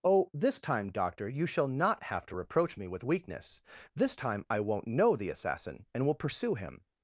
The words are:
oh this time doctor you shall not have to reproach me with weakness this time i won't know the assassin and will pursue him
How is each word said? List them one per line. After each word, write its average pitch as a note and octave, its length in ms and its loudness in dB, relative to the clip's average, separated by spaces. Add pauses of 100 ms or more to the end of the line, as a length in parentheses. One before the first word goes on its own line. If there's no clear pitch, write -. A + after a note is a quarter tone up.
oh F#3+ 300 6
this A3 260 0
time G#2 320 0
doctor G2 380 -2
you C#3 160 0
shall D#3 220 2
not D3+ 360 0
have - 240 -4
to - 80 -10
reproach E3 440 0
me F#2+ 100 -8
with F#2 160 -6
weakness - 580 -4 (340)
this B3+ 200 0
time G#2+ 340 -2
i G#2+ 120 2
won't G#2 260 0
know E3+ 280 4
the G2+ 140 -4
assassin - 640 -6
and B2+ 120 0
will D3+ 80 2
pursue E3 420 -2
him E2+ 300 -10 (180)